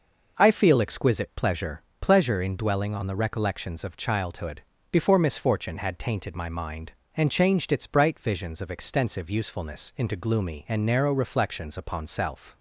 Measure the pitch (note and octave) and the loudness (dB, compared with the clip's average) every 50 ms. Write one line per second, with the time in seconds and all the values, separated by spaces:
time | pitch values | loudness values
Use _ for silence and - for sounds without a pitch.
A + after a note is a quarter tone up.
0 | _ _ _ _ _ _ _ - F#3+ A3 G#3+ - G#3+ F3 C#3 A#2+ G#2+ - - - | _ _ _ _ _ _ _ 6 6 6 8 8 6 8 8 6 4 0 -2 2
1 | - C3 A2 A2 G#2 - _ - - G#2 F2+ - - D#2 D2+ - _ _ _ _ | 2 2 2 2 -2 -6 _ -2 0 0 0 0 -4 -6 -6 -10 _ _ _ _
2 | - - F#3+ G3 D#3 B2 G#2+ F#2 F#2 F#2+ F#2+ F2+ A2 G#2 G2+ G2 G2+ G#2 G#2 G2 | 2 4 4 4 4 2 0 0 0 -2 -2 -2 -2 0 0 0 -2 -2 -4 -4
3 | F#2+ F#2+ G2 G2 A2 G#2+ - A2+ G#2+ G2+ F#2+ - - F#2+ E2+ D#2+ - F#2 - - | -4 -4 -2 -2 -2 -2 0 -2 -2 -2 -2 -4 -6 -6 -6 -6 -8 -8 -8 -6
4 | - - A2 G2+ F#2 F2 - - F2+ D#2+ D2+ - - _ _ _ _ _ - E3 | -4 -2 -2 -2 -2 -4 -6 -6 -8 -8 -8 -10 -16 _ _ _ _ _ 0 2
5 | - - F#3+ F#3 E3 C#3 - - - C3+ G#2+ F#2 - - D#2+ - - F#2+ F2+ _ | 4 6 4 6 4 2 0 0 2 2 2 2 -2 -8 -8 -4 -6 -6 -6 _
6 | - B2+ A2 G2 - F#2+ E2 F2+ E2+ E2+ E2 E2+ E2 D#2 D#2 D#2+ D#2+ - - _ | -4 -2 -2 -2 -4 -6 -6 -6 -6 -4 -4 -6 -6 -6 -8 -10 -10 -12 -16 _
7 | _ _ _ - D#3 C#3 - - F3+ F#3+ G3 F3 - - D3 - - - - C#3+ | _ _ _ 0 0 2 4 4 4 4 4 0 2 0 -2 -2 -2 0 2 2
8 | C#3+ D#3+ D#3 - - A#2 G2+ E2+ - E2+ E2 - G2 D#2+ F2+ - - - - D3 | 2 2 0 -2 -4 -4 -2 -2 -4 -8 -6 -8 -8 -8 -8 -6 -6 -2 0 0
9 | B2+ A2 - G2 E2+ D#2+ G2+ A2 G#2+ - - G2 E2 D#2 E2 - - - _ - | 0 0 -2 -6 -4 -2 -2 -2 -2 -2 -6 -6 -6 -6 -6 -8 -8 -8 _ -4
10 | B2 G2+ A2 F2 - A2+ A2+ A2 F#2+ F2 D#2 D2 - - A2+ G#2+ G#2+ A2 A#2+ B2+ | -4 -4 -4 -4 -2 0 0 0 0 -2 -6 -8 -6 -4 -2 0 0 0 2 2
11 | C#3+ D3 C#3+ C3+ B2 - - B2+ G#2+ - - - D#2+ D#2 - - - - - E2 | 2 0 0 0 -2 0 0 0 0 0 -2 -8 -8 -8 -8 -8 -6 -6 -6 -6
12 | D#2 - - - F#2+ D#2 C2+ - - - - _ | -4 -4 -2 -2 -2 -4 -4 -10 -18 -20 -20 _